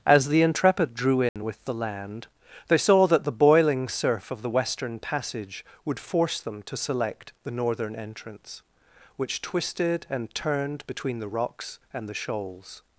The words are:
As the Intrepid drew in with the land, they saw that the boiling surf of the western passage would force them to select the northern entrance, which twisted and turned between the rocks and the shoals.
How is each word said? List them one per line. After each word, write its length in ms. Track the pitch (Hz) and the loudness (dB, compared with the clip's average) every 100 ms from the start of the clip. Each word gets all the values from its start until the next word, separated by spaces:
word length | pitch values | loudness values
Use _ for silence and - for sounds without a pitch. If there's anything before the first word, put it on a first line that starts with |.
As 240 | - 147 135 | 6 6 6
the 120 | 156 | 4
Intrepid 540 | 165 160 185 185 160 | 4 4 2 4 -4
drew 260 | 113 127 131 | 0 2 2
in 240 | 123 104 | 0 -2
with 180 | 107 107 - | -8 -6 -8
the 80 | |
land, 540 | 113 113 101 101 110 - _ _ - - | -4 -4 -6 -10 -12 -14 _ _ -20 0
they 100 | 160 | 2
saw 280 | - 196 185 | 6 6 6
that 180 | 160 151 | 4 2
the 80 | |
boiling 560 | 113 147 160 156 131 127 | 6 8 8 6 2 -4
surf 420 | - 135 113 - | -2 0 -2 -4
of 100 | 110 | -6
the 80 | 117 | 0
western 480 | 120 117 - 123 117 | 0 -2 -6 -6 -8
passage 680 | - 147 - 120 98 - - - | -6 -6 -4 -8 -10 -12 -18 -10
would 160 | 156 127 | -6 -6
force 400 | - 170 165 - | -2 0 0 -2
them 240 | - 104 | -8 -10
to 140 | - 139 | -10 -8
select 560 | - 127 110 - - _ | -4 -2 -2 -4 -20 _
the 80 | 143 | -8
northern 440 | 120 120 113 107 113 | -2 -2 -2 -6 -6
entrance, 680 | 107 110 113 104 - - _ _ _ _ - - | -10 -12 -14 -16 -18 -20 _ _ _ _ -20 -8
which 240 | 131 - | -6 -6
twisted 640 | - 180 - - 170 170 - | -4 -4 -4 -2 0 0 -2
and 240 | 135 113 | -6 -4
turned 520 | - 156 143 139 147 - | -4 -2 -2 -2 -6 -8
between 340 | 131 135 120 | -6 -4 -4
the 80 | 104 | -4
rocks 520 | 113 120 - - - _ | -2 -4 -6 -16 -16 _
and 160 | 135 107 | -10 -8
the 60 | |
shoals. 680 | 101 - 110 95 92 95 - _ | -8 -6 -6 -6 -10 -18 -20 _